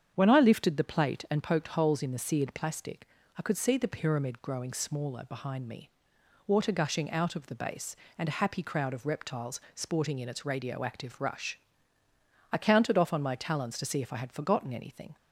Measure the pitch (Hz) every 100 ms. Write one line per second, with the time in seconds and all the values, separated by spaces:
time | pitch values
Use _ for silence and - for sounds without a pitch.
0 | _ - 190 285 233 220 - 147 147 -
1 | 139 - - 147 - 165 - - 156 147
2 | 135 127 - 156 135 - 156 - - -
3 | - _ _ - - 202 - 262 226 -
4 | 160 151 135 123 - 131 127 - - 147
5 | 143 120 - 131 139 131 120 - - _
6 | _ _ _ _ - 202 214 175 151 -
7 | 147 160 170 170 - 226 - - - -
8 | - - 165 - 202 - 147 160 135 127
9 | 147 156 - 123 120 - - - - 165
10 | 147 135 123 127 147 135 127 120 123 -
11 | 123 - 135 - - - _ _ _ _
12 | _ _ _ _ _ - - 214 233 185
13 | 170 160 143 127 - 151 120 - 135 147
14 | 120 127 123 - 147 214 175 120 - -
15 | - - _